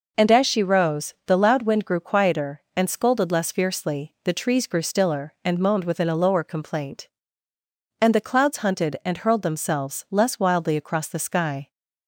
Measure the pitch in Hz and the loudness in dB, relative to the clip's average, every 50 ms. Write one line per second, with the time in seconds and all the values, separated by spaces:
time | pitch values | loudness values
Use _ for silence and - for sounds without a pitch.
0 | _ _ _ - 214 208 220 247 269 - - 226 196 180 196 190 180 156 151 147 | _ _ _ 2 4 6 6 6 4 2 0 0 2 2 4 4 4 2 0 -4
1 | - - - _ _ - 185 185 208 214 254 262 226 214 220 220 196 - 180 170 | -8 -10 -14 _ _ 0 2 4 4 4 4 2 2 0 0 0 0 -2 -4 -4
2 | _ - - 202 202 185 160 160 143 143 147 - _ _ _ 180 185 185 - - | _ 0 0 2 2 2 2 0 -4 -6 -8 -12 _ _ _ -2 -2 -2 -2 0
3 | - 240 254 220 190 170 175 165 165 - - - 185 185 180 - - 170 147 143 | 0 0 2 2 0 0 0 -2 -2 -2 -2 -2 -2 -2 -2 -4 -4 -4 -4 -4
4 | 147 - _ _ _ 185 170 - - 247 247 254 240 - - 170 165 - - 202 | -8 -10 _ _ _ -4 -4 -2 -2 0 0 0 0 -2 -4 -4 -4 -2 0 0
5 | 190 175 151 143 143 160 _ _ _ 180 175 175 185 196 214 196 175 175 170 - | 0 0 0 -2 -6 -10 _ _ _ -4 -2 0 0 0 0 0 -2 -4 -2 -2
6 | 170 165 160 165 180 185 196 175 156 _ - 156 151 - - 156 143 139 - - | -2 -2 0 2 2 2 2 0 -2 _ -8 -10 -8 -6 -6 -6 -6 -8 -12 -16
7 | - _ _ _ _ _ _ _ _ _ _ _ _ _ _ _ _ _ _ _ | -18 _ _ _ _ _ _ _ _ _ _ _ _ _ _ _ _ _ _ _
8 | 220 226 214 214 _ - - 254 277 294 285 - - 202 185 - 175 151 - - | 2 4 4 2 _ 0 0 2 2 2 0 0 -2 -2 0 0 -2 -2 -2 -4
9 | _ 180 175 - - 226 226 220 - 165 156 156 - - 160 143 135 135 - - | _ -6 -6 -2 0 0 0 0 0 -4 -4 -4 -4 -4 -2 -2 -4 -6 -8 -12
10 | - _ 190 202 220 254 - _ 196 185 180 175 165 165 156 151 _ - - 160 | -10 _ 0 0 2 0 0 _ 0 2 2 2 0 0 -2 -2 _ -4 -4 -4
11 | 151 - - 160 - - - 180 170 151 139 139 139 _ _ _ _ _ _ _ | -4 -6 -8 -8 -8 -4 -2 -2 -2 -2 -6 -8 -10 _ _ _ _ _ _ _
12 | _ | _